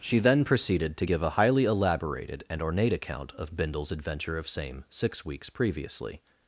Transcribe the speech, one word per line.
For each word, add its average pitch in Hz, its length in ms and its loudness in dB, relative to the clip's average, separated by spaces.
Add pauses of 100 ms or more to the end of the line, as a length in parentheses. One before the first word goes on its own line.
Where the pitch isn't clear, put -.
She - 140 2
then 127 260 6
proceeded 85 540 2
to - 80 0
give 87 220 2
a 80 60 2
highly 127 340 4
elaborated 82 840 0
and 80 140 -4
ornate 95 300 2
account 69 400 -6
of 80 240 -10
Bindle's 76 340 -2
adventure 78 480 -6
of 80 100 -8
same 65 400 -8
six - 360 -4
weeks 71 260 -8
previously. 69 720 -4 (240)